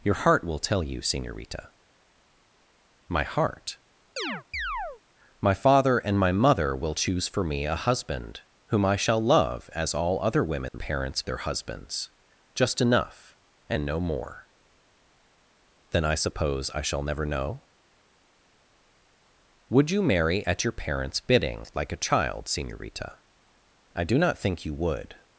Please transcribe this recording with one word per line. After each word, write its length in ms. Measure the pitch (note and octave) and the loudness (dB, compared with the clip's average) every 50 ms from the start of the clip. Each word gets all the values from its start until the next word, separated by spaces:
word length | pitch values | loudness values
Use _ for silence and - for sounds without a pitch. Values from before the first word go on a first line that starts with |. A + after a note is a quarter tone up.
| - | 4
"Your 120 | G#2 G2 | 2 2
heart 280 | - - E3+ E3 B2 - | 4 4 4 4 4 2
will 160 | E2+ D#2 D2 | -2 -2 -2
tell 220 | - - G#2+ F#2+ | 0 0 0 0
you, 200 | E2 C#2 C2 A#1+ | 0 -2 -4 -4
senorita." 680 | - - - C#2 B1+ A#1 A1 A1 A1 - - - - - _ _ _ _ _ _ _ _ _ _ _ _ _ _ _ _ _ _ _ _ _ _ _ _ _ _ _ | -4 -2 -4 -2 -4 -6 -10 -10 -12 -10 -12 -12 -12 -14 _ _ _ _ _ _ _ _ _ _ _ _ _ _ _ _ _ _ _ _ _ _ _ _ _ _ _
"My 160 | - E2 D2 D2 | -2 0 0 0
heart? 540 | - - D3+ D#3 - - - _ - - _ _ _ _ _ _ _ _ C5+ G#4 - E4+ - - _ - - C6+ C6+ C6+ A#5+ G5 D#5+ C5 A4+ _ _ _ _ _ _ _ _ | 0 0 0 0 0 -2 -8 _ -14 -14 _ _ _ _ _ _ _ _ -8 -8 -6 -8 -8 -10 _ -10 -8 -6 -4 -4 -6 -6 -8 -12 -16 _ _ _ _ _ _ _ _
My 140 | - G2+ F#2+ | 0 0 2
father 440 | - - C3+ C#3 C#3 C3 C3+ B2 A2+ | 4 4 6 6 6 6 4 2 2
and 200 | - G#2 G2+ G2+ | 0 0 2 4
my 140 | F#2+ F2+ | 4 4
mother 440 | F2+ G2 A#2+ C#3+ C#3 F#2+ D#2 C#2 C2+ | 4 4 4 4 4 4 2 0 -2
will 180 | C2 D#2+ D#2 D2+ | -2 -4 -4 -2
choose 320 | - - - F#2 F2 - | -2 -2 -2 -2 -2 -4
for 160 | - - G#2 | -2 -2 -2
me 220 | F#2 D#2+ D2 C#2+ C#2+ | -2 0 -2 -2 -2
a 180 | D2+ E2 - | -2 -4 -2
husband 580 | - B2 B2+ - - - D2 B1+ A#1 A1 A1 - - _ _ _ _ | 0 0 0 0 -2 -6 -6 -6 -6 -10 -14 -18 -20 _ _ _ _
whom 180 | _ A#2 G#2 G2+ | _ 0 0 2
I 120 | F#2+ G2+ | 2 0
shall 240 | G2 - - A2+ A2+ | 0 2 0 0 2
love 500 | A2 A#2 D3+ D3+ E2 A#1+ A#1+ A#1+ - - | 4 4 4 4 4 2 -2 -8 -10 -10
as 220 | - D#2+ D#2+ D#2+ - | -6 -4 -4 -2 -2
all 280 | D2 E2+ F2 F#2 - | -2 0 0 0 0
other 220 | D#2+ A2 - D#3 G#2 | 0 0 2 2 0
women 360 | D#2 D#2 C#2 C2 B1+ - | 0 -2 -2 -4 -6 -8
parents 480 | - - - D2 C#2 C2+ C2+ C2+ - - | -8 -6 -4 -2 -2 -2 -4 -4 -6 -6
their 140 | - B1+ - | -6 -6 -4
husbands 720 | - - C#2+ - - - A1 - - - - - - - _ _ _ _ _ _ _ _ _ | -4 -4 -4 -4 -6 -8 -10 -10 -10 -10 -8 -8 -8 -10 _ _ _ _ _ _ _ _ _
just 260 | - C3 - - - | 0 0 2 2 2
enough 560 | B2+ A#2+ B2 G#2 C2 - - - - - - _ _ _ _ _ _ - | 4 6 6 4 2 0 -8 -20 -20 -20 -20 _ _ _ _ _ _ -2
and 160 | - E2+ C#2+ | -2 0 0
no 160 | C#2+ D2+ E2 | 0 0 0
more. 480 | F2+ E2+ D#2 B1+ A#1+ - - - - _ _ _ _ _ _ _ _ _ _ _ _ _ _ _ _ _ _ _ _ _ _ _ _ _ _ _ _ _ | 0 0 0 -2 -4 -8 -12 -16 -20 _ _ _ _ _ _ _ _ _ _ _ _ _ _ _ _ _ _ _ _ _ _ _ _ _ _ _ _ _
Then 140 | - F2 D#2 | 0 2 2
I 100 | D2+ D#2 | 2 2
suppose 560 | D#2 - - - - D#2+ D2 C#2 C2+ C2+ - | 2 0 -2 0 0 0 0 0 0 -2 -4
I 120 | - D2 | -4 -4
shall 200 | D2 - - C#2+ | -2 -2 -2 -2
never 240 | C#2+ D2 C#2+ D2 D#2 | -2 -2 -2 -2 -2
know?" 380 | D2+ D2 C2+ C2+ D2 A2+ C#3 _ _ _ _ _ _ _ _ _ _ _ _ _ _ _ _ _ _ _ _ _ _ _ _ _ _ _ _ _ _ _ _ _ _ _ _ _ _ _ _ _ _ | -2 0 -2 -2 -4 -6 -8 _ _ _ _ _ _ _ _ _ _ _ _ _ _ _ _ _ _ _ _ _ _ _ _ _ _ _ _ _ _ _ _ _ _ _ _ _ _ _ _ _ _
"Would 220 | G#2+ C3 D3 D3+ | 4 4 6 6
you 120 | F#3 G#3 | 2 2
marry 440 | G3 D3 G2 F2 D#2+ E2 F2 G#2 - | 4 4 4 4 4 4 2 2 0
at 180 | F2 F2+ - | 0 -2 0
your 100 | - A#2+ | 0 -2
parents' 480 | - - - - D2 C2+ C2 C#2 - - | -2 -2 -6 -4 -2 -2 -4 -4 -6 -8
bidding, 440 | _ - - B2+ E2 C2 A#1 G#1+ A1+ - - | _ 2 2 4 4 0 -4 -6 -12 -10 -6
like 160 | C#2+ D2+ - | -6 -4 -4
a 160 | - - - | -4 -6 -2
child, 420 | - D3+ A#2 D#2+ A#1+ G1+ A1 - - | 0 0 0 0 -2 -4 -8 -6 -6
senorita? 680 | - - C#2 B1 A1 - G#1 G#1+ _ - - - - _ _ _ _ _ _ _ _ _ _ _ _ _ _ _ _ | -4 -4 -4 -6 -8 -10 -12 -12 _ -10 -10 -10 -12 _ _ _ _ _ _ _ _ _ _ _ _ _ _ _ _
I 100 | - F2 | -4 0
do 140 | D#2+ A2 C#3+ | 2 4 4
not 180 | F3+ E3 - | 4 2 0
think 280 | - - G2+ F2+ E2 - | 0 0 -2 -2 0 -4
you 100 | D#2+ D2 | -6 -4
would." 420 | C#2 E2+ E2+ D2 A1+ - - - - _ _ _ | 0 0 0 0 -2 -6 -12 -18 -20 _ _ _